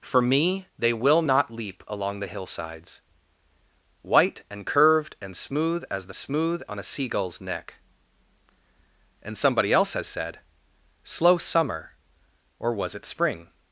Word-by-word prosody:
For 130 -2 +2
me 165 +10 +2
they 115 0 +2
will 140 +8 +4
not 140 -5 +2
leap 105 -5 -9
along 100 -1 -4
the 100 - -5
hillsides 80 -3 -8 1.0
White - - +3
and 100 0 -11
curved 155 +2 +4
and 95 -3 -8
smooth 165 - -1
as 95 -1 -4
the 95 - -12
smooth 165 +4 -1
on 105 - -8
a 100 - -6
seagull's 100 - -1
neck. - - -7 1.5
And - - -9
somebody - - +3
else - - +4
has - - -2
said - - -4 0.6
slow 175 +1 +4
summer, 160 - +1 0.7
Or 120 - 0
was 100 - -3
it - - -11
Spring? 85 0 -1
120 Hz, 140 wpm, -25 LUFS, 100-155 Hz, 1.5 s, will